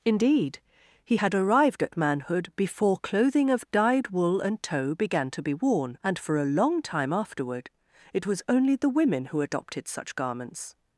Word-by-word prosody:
Indeed, 230 +6 +3 0.4
he 235 - +2
had 200 -2 +1
arrived 235 +8 +4
at - - -5
manhood 165 +4 -1
before 195 0 +1
clothing 270 +9 +2
of 250 -3 0
dyed 240 +5 +3
wool 180 0 +1
and 200 +2 -3
tow 145 -1 -2
began 170 -8 -1
to 160 - -7
be 150 -1 -2
worn, 140 - 0
and 195 -2 0
for 155 -2 -2
a 145 - 0
long 275 - +2
time 145 - -3
afterward 135 - -4 0.4
it 190 - -2
was 200 -3 -2
only 265 +2 +4
the 285 +2 +1
women 265 - +1
who 150 -1 -2
adopted 145 - -6
such - - -8
garments. 125 -1 -7
195 Hz, 175 wpm, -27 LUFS, 145-240 Hz, 0.4 s, arrived